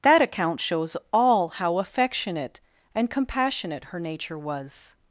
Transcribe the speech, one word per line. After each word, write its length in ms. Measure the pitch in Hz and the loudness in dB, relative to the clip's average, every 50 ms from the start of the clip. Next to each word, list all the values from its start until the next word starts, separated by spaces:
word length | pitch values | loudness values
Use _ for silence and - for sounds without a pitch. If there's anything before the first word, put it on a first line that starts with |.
That 200 | - 269 311 330 | 8 8 8 8
account 380 | 285 190 - - 175 165 165 127 | 6 2 0 -2 -2 -2 0 -2
shows 380 | - - 175 160 160 160 - 160 _ _ - | -2 -2 -2 -2 -2 -4 -6 -10 _ _ 2
all 360 | 220 247 254 233 202 175 160 | 4 6 6 4 4 2 -2
how 280 | - - 185 170 170 | -4 -2 -2 0 0
affectionate 800 | 185 190 - - - 254 262 - - - 214 175 156 139 - _ - _ _ _ _ _ _ _ | 0 -2 -2 0 0 0 0 0 -6 -6 -6 -6 -6 -6 -8 _ -18 _ _ _ _ _ _ _
and 140 | 220 233 233 | -2 -2 -2
compassionate 760 | - 277 262 - - 262 254 269 262 - - 175 151 139 - | 0 -2 -4 -2 -2 -2 -2 -2 -2 -4 -6 -6 -8 -8 -10
her 140 | - - 175 | -10 -10 -8
nature 380 | 170 160 156 160 - - 165 | -8 -8 -8 -8 -10 -10 -10
was. 580 | 151 147 151 147 139 135 139 - - - - _ _ _ _ | -10 -6 -6 -6 -6 -8 -12 -16 -20 -20 -20 _ _ _ _